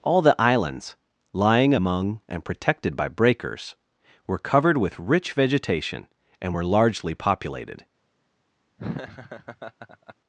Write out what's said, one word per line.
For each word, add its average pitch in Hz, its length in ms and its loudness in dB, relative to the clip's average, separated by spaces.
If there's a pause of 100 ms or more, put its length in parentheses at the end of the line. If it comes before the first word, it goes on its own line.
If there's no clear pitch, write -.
All 170 200 2
the 151 180 6
islands, 101 540 0 (360)
lying 113 440 4
among 95 560 0
and 82 160 -8
protected 90 500 -4
by 73 140 -4
breakers, 110 680 -2 (540)
were 92 100 -2
covered 147 380 2
with 95 200 -2
rich 131 360 -2
vegetation 127 760 -2 (340)
and 90 140 -4
were 87 120 -2
largely 98 500 2
populated. 69 720 -6 (2500)